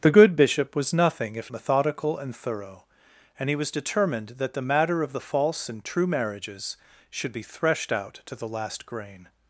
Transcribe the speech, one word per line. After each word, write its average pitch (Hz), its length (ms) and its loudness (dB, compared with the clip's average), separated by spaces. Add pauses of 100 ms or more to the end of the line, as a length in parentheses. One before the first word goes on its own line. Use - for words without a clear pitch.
The 156 100 8
good 190 280 10
bishop 143 400 2
was 143 160 -2
nothing 156 420 0
if 117 180 -10
methodical 143 640 0
and 135 160 -8
thorough; 98 500 -8 (540)
and 135 120 -2
he 147 60 0
was 147 140 -4
determined 131 680 -2
that 131 160 -2
the 131 100 -4
matter 160 380 2
of 131 100 -4
the 127 80 -6
false 147 480 -2
and 113 160 -10
true 180 240 -2
marriages 104 720 -6 (320)
should - 240 -8
be 110 80 -6
threshed - 500 -2
out 101 320 -6
to - 120 -12
the 117 120 -8
last 110 380 -8
grain. 101 420 -14 (220)